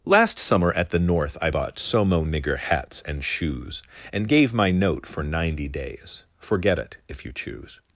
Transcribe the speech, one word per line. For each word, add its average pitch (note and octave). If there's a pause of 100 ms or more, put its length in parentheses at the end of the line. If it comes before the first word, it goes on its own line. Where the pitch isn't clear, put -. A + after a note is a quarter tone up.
Last G#3+
summer F2
at F2
the F2+
North E2+
I E2
bought, D2+
Somo F#2+
nigger D2+
hats -
and D2
shoes, B1+ (320)
And G#2
gave C#3+
my G#2
note F2+
for -
ninety D#2
days; - (140)
Forget F#2
it - (100)
if -
you A1+
choose. - (140)